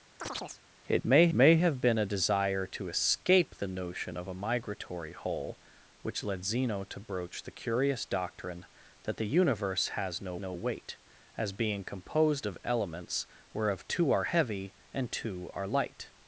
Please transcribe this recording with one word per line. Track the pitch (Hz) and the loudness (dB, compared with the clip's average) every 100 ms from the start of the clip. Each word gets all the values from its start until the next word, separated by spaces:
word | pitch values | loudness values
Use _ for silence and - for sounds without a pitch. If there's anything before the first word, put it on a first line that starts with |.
| - - 440 247 - - - - - | -20 -12 -8 -8 -8 -12 -20 -20 0
It | - | 0
may | 107 139 170 | 6 6 8
may | 117 143 165 | 8 8 8
have | 175 131 | 4 4
been | 123 113 | 2 4
a | 101 | 2
desire | 101 95 98 98 98 92 | 0 2 2 2 0 -4
to | - 92 | -6 -4
escape | - - - - 185 - | -2 -2 -2 4 4 2
the | - 98 | -4 -4
notion | 92 90 90 - 90 | -2 -4 -6 -6 -6
of | 92 | -6
a | |
migratory | 92 101 120 117 101 - 87 80 | -4 -2 -2 -4 -8 -6 -6 -6
whole | 78 92 80 71 - - - - - | -6 -4 -4 -4 -8 -18 -20 -20 -10
which | 113 - | -8 -6
led | 104 95 | -4 -4
Zeno | 98 117 127 101 | -2 -2 0 -2
to | 98 - | -6 -10
broach | 104 92 87 - | -6 -4 -4 -8
the | - | -12
curious | - 123 117 139 131 | -8 -2 2 2 0
doctrine | - 95 90 - 90 87 90 - - - | -2 -2 -2 -6 -8 -8 -12 -20 -20 -8
that | - 107 | -6 -2
the | 107 | 2
universe | 151 175 101 101 95 - | 4 4 2 0 -2 -2
has | - 95 87 | -2 -4 -4
no | 95 90 | -6 -4
no | 95 | -4
weight, | 87 117 110 - - - - - - | -4 -4 -4 -8 -16 -18 -20 -14 -6
as | 107 | -4
being | 98 110 101 | 0 0 0
composed | 95 98 - 156 156 143 | -4 -8 -2 4 4 4
of | 104 87 | -2 -4
elements | - 120 95 82 87 - - - - | -2 0 0 -4 -6 -6 -8 -16 -10
whereof | 110 107 95 - | -2 0 0 -2
two | - 156 | 0 4
are | 104 | 4
heavy | 92 175 127 101 98 - - | 4 2 2 -2 -4 -10 -8
and | 131 123 | -4 -4
two | - 113 92 87 | -2 -4 -4 -6
are | - 98 | -6 -2
light. | 135 - - - - | 0 -2 -8 -18 -18